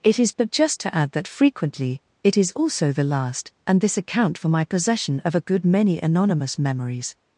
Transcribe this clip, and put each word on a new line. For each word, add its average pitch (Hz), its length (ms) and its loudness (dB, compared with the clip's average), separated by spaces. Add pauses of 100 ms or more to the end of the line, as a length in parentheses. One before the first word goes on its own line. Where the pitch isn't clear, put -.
It 220 140 4
is 240 140 2
but 226 200 -2
just - 280 0
to - 160 -6
add 147 160 0
that 151 160 -6
frequently 143 720 -2 (220)
it 202 120 4
is 190 200 2
also 226 380 0
the 143 100 0
last, 135 480 -4 (160)
and 190 140 4
this 208 160 0
account 202 400 -2
for - 100 -4
my 160 160 2
possession 170 640 -2
of 170 100 0
a 170 60 2
good 185 240 -2
many 185 360 2
anonymous 165 560 0
memories. 123 600 -4 (200)